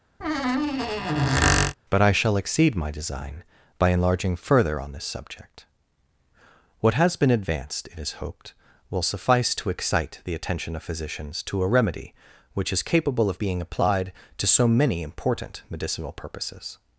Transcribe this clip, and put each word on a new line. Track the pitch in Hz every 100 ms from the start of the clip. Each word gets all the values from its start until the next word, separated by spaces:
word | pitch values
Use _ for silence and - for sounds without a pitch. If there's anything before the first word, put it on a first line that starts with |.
| _ _ 339 294 262 254 302 269 233 214 190 151 131 131 98 95 95 - _
But | 95
I | 104
shall | 98 113 101
exceed | - - 160 101
my | 76
design | 76 76 65 69 73 - _ _ _
by | 90
enlarging | 90 90 92 92 87
further | - 135 85 76
on | 71
this | 69
subject. | - - - - - - _ _ _ _ _ _ _ _ _ _ _ _
What | 110
has | 113 175 -
been | 135
advanced | 117 95 78 71 - -
it | 82
is | 76 -
hoped, | 78 - - _ _ _ _
will | 92
suffice | - - - 123 120
to | - 101
excite | 87 - 90 73 -
the | -
attention | 82 - 85 -
of | 82
physicians | - 82 78 - 76 -
to | - 98
a | 92
remedy | 123 104 - - _ - - _
which | - 95
is | 92
capable | - 170 151 123 104
of | 92
being | 101 90
applied | 85 - 90 98 95 - - -
to | 95
so | - 120
many | 117 143 85
important | 78 - 131 120 - - -
medicinal | 82 80 - 76
purposes. | - 73 - - - - - _